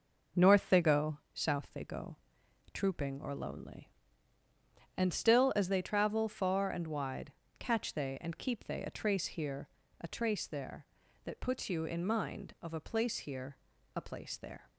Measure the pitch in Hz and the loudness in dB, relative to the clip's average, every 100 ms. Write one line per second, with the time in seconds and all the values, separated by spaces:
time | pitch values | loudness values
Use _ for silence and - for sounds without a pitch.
0 | _ _ _ - 185 202 - 185 165 147 | _ _ _ 6 8 8 8 6 6 4
1 | 156 147 _ - - 143 - - - - | 2 -4 _ -4 -2 -2 -4 -10 -8 -6
2 | - - _ _ _ _ - - 196 - | -8 -12 _ _ _ _ -12 -2 -2 0
3 | 139 139 - 139 - - - - - _ | -4 -4 -6 -4 -6 -6 -10 -14 -16 _
4 | _ _ _ _ _ _ _ - - - | _ _ _ _ _ _ _ -20 -12 0
5 | 185 - - 240 262 - 180 190 - 208 | 0 4 6 8 8 4 2 0 0 2
6 | 208 220 220 - 185 190 196 - 160 147 | 2 2 -2 0 0 2 0 -2 -2 -2
7 | 135 131 127 _ _ _ - 226 - - | -2 -4 -8 _ _ _ -2 -2 0 -4
8 | 135 135 165 165 - 233 - 139 - - | -4 -4 -6 -4 -4 -6 -6 -6 -6 -4
9 | 214 196 - - 147 139 147 _ _ _ | -2 -2 -2 -4 -4 -4 -10 _ _ _
10 | 165 - 226 208 - 143 131 143 - _ | -12 -4 -2 -2 -4 -6 -6 -10 -16 _
11 | _ _ - - - 247 - 165 160 170 | _ _ -10 -6 -4 -4 -2 -2 -2 -2
12 | 180 220 151 - - - 165 160 - 226 | 0 0 -2 -6 -12 -12 -8 -8 -2 -2
13 | 233 - - 131 131 - _ _ _ - | 0 -4 -6 -8 -8 -12 _ _ _ -8
14 | - - - - - - - | -6 -10 -10 -10 -10 -14 -16